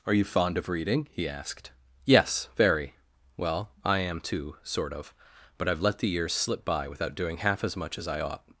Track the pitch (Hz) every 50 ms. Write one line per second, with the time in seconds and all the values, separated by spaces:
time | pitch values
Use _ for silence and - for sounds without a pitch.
0 | _ - 104 104 98 - - 95 87 90 87 87 82 - 90 82 80 92 113 156
1 | 151 - _ - 85 73 71 71 71 - - - - - - _ _ _ - _
2 | - - 135 107 - - - - - - - - 110 98 82 76 71 - - _
3 | _ _ _ _ _ - _ - 90 82 80 87 104 - - - - 98 98 95
4 | 92 90 85 82 - - 101 80 71 76 73 - _ - - 95 80 71 71 73
5 | 76 - _ _ - - - - - - _ _ 85 90 87 76 90 104 98 -
6 | - 101 87 85 85 82 - - - 113 107 - - - 82 76 71 69 71 -
7 | - - 71 95 90 85 82 - - 101 101 - - 92 - 95 82 80 - -
8 | 80 82 76 76 78 69 - - _ _ - _